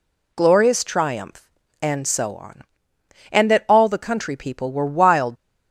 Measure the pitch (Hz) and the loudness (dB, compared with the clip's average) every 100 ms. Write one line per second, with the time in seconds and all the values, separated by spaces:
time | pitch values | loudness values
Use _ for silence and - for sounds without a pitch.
0 | _ _ _ - 170 190 233 240 - 185 | _ _ _ 0 4 4 4 0 -4 -4
1 | 151 117 95 _ _ _ _ _ 151 143 | -4 -6 -12 _ _ _ _ _ -6 -4
2 | 135 - 110 90 90 - _ _ _ _ | -6 -6 -6 -8 -18 -20 _ _ _ _
3 | _ _ - 208 214 214 - 214 220 202 | _ _ -2 0 2 0 4 4 4 -2
4 | - 226 - 135 135 123 131 139 143 147 | -6 -8 -6 -10 -10 -8 -8 -4 -4 2
5 | 185 160 123 120 _ _ _ | 4 4 -2 -8 _ _ _